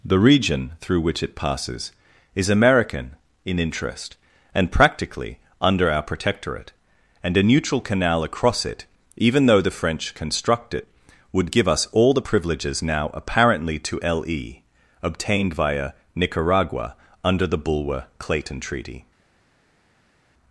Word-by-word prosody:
The 95 - +3
region 95 - +5
through 90 -2 0
which 80 -1 -1
it - - -5
passes - - -5 0.4
is 95 +1 -1
American 105 - +4 0.3
in 90 -2 -2
interest 80 -3 -5 0.4
and - - +1
practically - - +2 0.2
under 95 0 +3
our 75 0 +1
protectorate, - - -5 0.5
and 90 +2 0
a 95 - +6
neutral 135 +4 +4
canal 90 -7 0
across 80 - 0
it, - - -9 0.3
even 130 +5 +4
though 110 -5 +7
the 95 - 0
French 80 -4 -4
construct 120 +9 -1
it, - - -6 0.4
would 95 -3 -1
give - - +3
us - - +3
all 120 +5 +5
the 135 - +2
privileges 80 - -2
now 75 -2 -2
apparently 95 -10 +2
to 75 - -6
l)e 80 -4 -4 0.4
obtained 100 -4 -1
via 70 -3 -2 0.2
Nicaragua 90 0 0 0.3
under 95 0 +2
the 90 - -1
Bulwer 75 -2 -4
Clayton - - -5
treaty. - - -9
90 Hz, 130 wpm, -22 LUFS, 80-105 Hz, 0.5 s, though